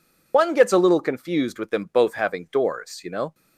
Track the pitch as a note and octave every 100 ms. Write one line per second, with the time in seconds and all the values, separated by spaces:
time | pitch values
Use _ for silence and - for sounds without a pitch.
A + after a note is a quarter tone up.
0 | _ _ _ C#4+ E4+ C#4+ A#3+ F#3 F3+ E3
1 | - C3 - E3+ B2 G#2 A2 A2 F#2+ B2
2 | A2+ A2 G#2 F#2 E2+ C3+ A#2 B1+ - -
3 | F2 F#2+ C#3+ _ _